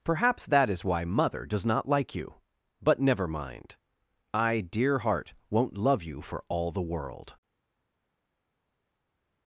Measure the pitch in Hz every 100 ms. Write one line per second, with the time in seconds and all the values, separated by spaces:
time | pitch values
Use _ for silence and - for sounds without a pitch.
0 | - 160 240 240 - 139 127 90 95 85
1 | 85 107 156 64 69 104 110 117 - 143
2 | 135 92 - - _ _ _ _ - -
3 | 135 120 87 78 67 57 - - _ _
4 | _ _ _ 107 113 113 87 107 135 139
5 | 117 87 - - _ 107 127 98 120 127
6 | 82 71 - 87 _ 85 85 80 85 82
7 | 69 50 - - _ _ _ _ _ _
8 | _ _ _ _ _ _ _ _ _ _
9 | _ _ _ _ _